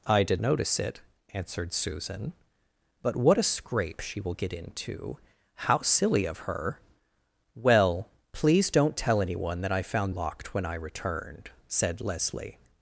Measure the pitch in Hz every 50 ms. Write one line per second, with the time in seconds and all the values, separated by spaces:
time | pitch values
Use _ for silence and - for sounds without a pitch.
0 | _ - 107 104 98 - 98 85 110 127 151 135 107 - - - 101 107 - -
1 | - _ _ _ _ _ - 98 87 - - - 87 87 - - - - 78 82
2 | - - 92 98 107 156 - _ _ _ _ _ _ _ _ _ _ _ _ _
3 | - 123 - 120 120 147 202 254 - - - - - - 123 113 87 80 80 -
4 | - - - 104 92 90 87 - 98 92 - 85 87 - - - - - 98 90
5 | 87 110 - - - _ _ _ _ _ _ - - - 123 - - - - -
6 | 196 226 175 107 92 82 82 - - - 87 - 76 90 - - _ _ _ _
7 | _ _ _ _ _ _ _ _ _ _ _ 117 113 127 117 107 98 92 85 92
8 | 107 _ _ _ _ _ - - - 151 160 190 190 - - 147 143 156 147 -
9 | - 127 113 104 95 90 87 92 92 85 87 87 92 95 95 95 90 - - 110
10 | 101 98 85 87 82 78 - - - - - 101 90 82 85 82 80 78 _ -
11 | - 92 85 78 - - - - - - - _ _ _ - - - 87 87 -
12 | 104 101 87 82 - - - - - - - _ _ _ _ _